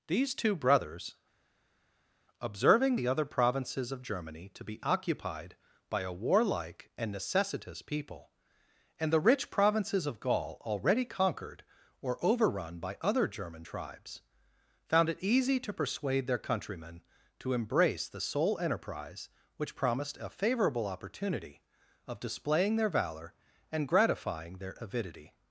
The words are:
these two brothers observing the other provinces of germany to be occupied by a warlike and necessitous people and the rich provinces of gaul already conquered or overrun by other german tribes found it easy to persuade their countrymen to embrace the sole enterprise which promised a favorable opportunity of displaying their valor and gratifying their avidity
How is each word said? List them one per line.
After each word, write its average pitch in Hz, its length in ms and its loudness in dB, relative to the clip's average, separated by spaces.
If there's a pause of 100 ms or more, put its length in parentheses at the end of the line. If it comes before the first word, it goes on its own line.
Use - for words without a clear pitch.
these 240 280 0
two 214 200 2
brothers 123 600 2 (1300)
observing 170 560 4
the 127 120 0
other 135 180 2
provinces 127 680 0
of 131 100 -8
germany 85 480 -6
to - 140 -16
be 107 180 -8
occupied 101 720 -2 (340)
by 101 140 0
a 92 100 -4
warlike 107 880 0
and 110 140 -2
necessitous - 720 -4
people - 500 -8 (680)
and 156 140 0
the 156 80 6
rich 240 280 4
provinces 202 580 2
of 123 140 -4
gaul 85 420 0
already 117 420 2
conquered 92 600 -2 (360)
or 123 220 -2
overrun 113 580 2
by 95 200 -4
other 214 280 2
german 85 360 -8
tribes - 600 -10 (640)
found 165 200 4
it 165 140 -4
easy 247 380 2
to 208 120 -6
persuade 135 540 0
their 127 120 2
countrymen 85 640 -4 (360)
to 127 140 -2
embrace 123 560 2
the 98 120 -10
sole 170 380 0
enterprise 95 720 -4 (280)
which - 200 -6
promised 131 400 0
a 110 140 -6
favorable 185 560 0
opportunity 98 760 -4 (440)
of 120 140 -8
displaying 170 560 0
their 220 120 2
valor 82 460 -2 (360)
and 151 180 0
gratifying 92 680 2
their 95 200 -6
avidity 92 580 -6 (140)